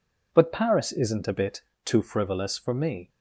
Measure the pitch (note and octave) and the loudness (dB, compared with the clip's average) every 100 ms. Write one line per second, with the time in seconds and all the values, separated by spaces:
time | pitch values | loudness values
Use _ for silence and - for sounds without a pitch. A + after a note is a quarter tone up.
0 | _ _ _ E3+ D#3+ - A#3 F#3+ - - | _ _ _ 4 4 0 2 2 0 -2
1 | A2 A2 F#2+ G2 G2 - _ _ - A2+ | -2 -2 -4 -2 -2 -4 _ _ 2 2
2 | - A2+ F#2+ F#2+ G2 - - B2 D#3 F2+ | 2 -2 -2 -2 -4 -6 -6 -4 -4 -6
3 | F2+ _ | -14 _